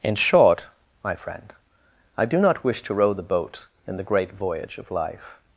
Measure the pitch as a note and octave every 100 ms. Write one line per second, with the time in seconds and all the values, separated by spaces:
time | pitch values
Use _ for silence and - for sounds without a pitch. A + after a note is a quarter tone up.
0 | - G#2 - F3+ G#2+ E2+ - _ _ _
1 | G2+ F2 - - G#2 - _ _ _ _
2 | _ - A#2 E3 G3 - B2+ A2+ - G#2
3 | G#2 F#2+ F2 F#2 - - - _ - F#2+
4 | F#2+ G2+ F#2 G2 F#2+ E2 - - - F2+
5 | D#2+ E2 - - _